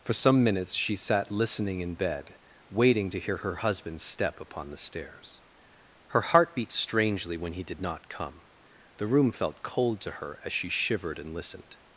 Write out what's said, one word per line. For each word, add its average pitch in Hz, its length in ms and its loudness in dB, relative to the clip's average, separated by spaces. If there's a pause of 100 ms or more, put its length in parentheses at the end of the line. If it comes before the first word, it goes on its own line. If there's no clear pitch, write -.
For 113 100 0
some 131 300 6
minutes 95 300 2
she - 220 -2
sat 101 340 0
listening 104 500 -2
in 87 140 -4
bed, 82 440 -4 (340)
waiting 107 400 4
to 95 100 -4
hear 95 180 -4
her 90 200 -4
husband's 87 460 -2
step - 360 -4
upon 73 320 -10
the 71 60 -10
stairs. - 640 -10 (680)
Her 120 140 2
heart - 340 6
beat 113 180 -2
strangely 101 640 0
when 85 180 -6
he 92 100 -8
did 82 180 -8
not 87 260 -6
come; - 360 -10 (540)
the 107 100 -4
room 131 240 4
felt 78 320 -4
cold 120 380 0
to - 200 -8
her 73 220 -10
as - 100 -6
she - 160 -4
shivered 87 480 -2
and 78 160 -10
listened. - 440 -10 (200)